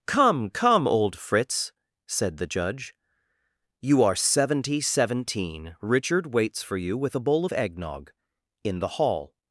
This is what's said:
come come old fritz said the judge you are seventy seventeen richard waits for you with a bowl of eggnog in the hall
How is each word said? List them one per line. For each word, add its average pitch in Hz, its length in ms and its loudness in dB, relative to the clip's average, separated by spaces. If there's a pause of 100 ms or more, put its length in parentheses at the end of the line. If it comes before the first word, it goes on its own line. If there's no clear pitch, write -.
come 156 440 2
come 220 380 4
old 104 300 2
fritz - 540 -2 (360)
said 87 300 -2
the 87 100 -4
judge 95 460 -6 (880)
you 131 220 4
are 98 140 4
seventy 143 640 0
seventeen 104 1000 -4
richard 135 520 0
waits 110 280 0
for 98 160 -6
you 92 200 -2
with 135 180 -4
a 131 40 -2
bowl 147 260 2
of 180 80 -4
eggnog 85 600 -6 (520)
in 92 160 -2
the 92 80 -2
hall 92 460 -2 (180)